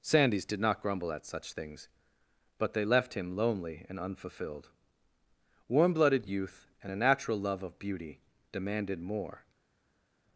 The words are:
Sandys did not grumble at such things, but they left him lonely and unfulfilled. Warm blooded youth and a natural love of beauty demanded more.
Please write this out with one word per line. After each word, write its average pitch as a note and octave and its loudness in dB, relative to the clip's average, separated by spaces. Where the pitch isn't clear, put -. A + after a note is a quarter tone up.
Sandys B2 4
did G#2 -4
not G#2+ 2
grumble F#2 -2
at D2+ -6
such - -10
things, D2+ -10
but G#2+ 0
they G#2+ 0
left A#2+ 4
him F2+ -6
lonely F#2 -2
and F#2 -8
unfulfilled. F2 -8
Warm E3 4
blooded C#3 4
youth F#2+ -4
and G2 -8
a F#2+ -6
natural A#2+ 2
love G2 -2
of E2+ -12
beauty E2+ -6
demanded G2 -4
more. F#2 -6